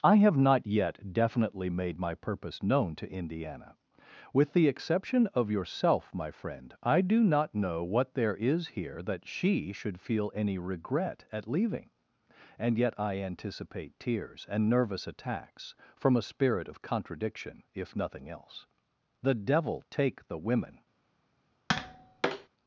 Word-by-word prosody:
I 205 Hz, -, +10 dB
have 210 Hz, -3 st, +9 dB
not 135 Hz, -2 st, +6 dB
yet 100 Hz, -2 st, -1 dB
definitely 110 Hz, -4 st, +1 dB
made 90 Hz, -1 st, -3 dB
my 85 Hz, -2 st, -2 dB
purpose -, -, -7 dB
known 80 Hz, -, +3 dB
to -, -, -10 dB
Indiana. 80 Hz, -3 st, -8 dB, 0.6 s
With 145 Hz, +3 st, +4 dB
the 175 Hz, -3 st, +7 dB
exception 190 Hz, -, +2 dB
of 120 Hz, -4 st, +2 dB
yourself, 95 Hz, -5 st, +1 dB
my -, -, -5 dB
friend, 65 Hz, -1 st, -11 dB
I 180 Hz, +4 st, +5 dB
do 220 Hz, +5 st, +4 dB
not 150 Hz, -, +4 dB
know 90 Hz, -5 st, -1 dB
what 125 Hz, +8 st, +1 dB
there 115 Hz, -6 st, +1 dB
is 150 Hz, -, +1 dB
here 90 Hz, -3 st, -7 dB
that 95 Hz, -2 st, -5 dB
she 180 Hz, -, 0 dB
should 95 Hz, -3 st, -6 dB
feel 105 Hz, -2 st, -1 dB
any 105 Hz, -2 st, -1 dB
regret 90 Hz, -1 st, -3 dB
at 110 Hz, +1 st, -6 dB
leaving; 200 Hz, -, -1 dB, 0.7 s
and 115 Hz, 0 st, +1 dB
yet 120 Hz, -2 st, +2 dB
I 105 Hz, -2 st, -1 dB
anticipate 95 Hz, -3 st, -8 dB
tears 120 Hz, -3 st, -4 dB
and 105 Hz, +1 st, +2 dB
nervous 120 Hz, -6 st, +2 dB
attacks, -, -, -8 dB, 0.2 s
from 130 Hz, -2 st, +5 dB
a 120 Hz, -, +3 dB
spirit 130 Hz, +4 st, 0 dB
of -, -, -16 dB
contradiction, -, -, -5 dB
if -, -, -8 dB
nothing -, -, -5 dB
else. -, -, -14 dB, 0.5 s
The 135 Hz, +1 st, +4 dB
devil 140 Hz, +9 st, +1 dB
take 140 Hz, -3 st, -1 dB
the -, -, -5 dB
women! -, -, -1 dB
110 Hz, 145 wpm, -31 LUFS, 95-135 Hz, 0.7 s, I